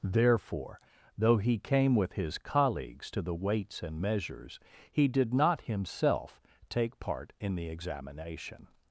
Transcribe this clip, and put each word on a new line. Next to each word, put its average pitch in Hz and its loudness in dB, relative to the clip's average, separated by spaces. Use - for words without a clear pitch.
Therefore, 110 2
though 113 6
he 110 2
came 135 4
with 98 2
his 80 -4
colleagues 80 -2
to 107 -4
the 85 -4
Weights 98 -4
and 80 -4
Measures, 92 -4
he 147 2
did 123 2
not 151 2
himself 101 -2
take 117 -2
part 71 -6
in 101 -2
the 85 -4
examination. 80 -8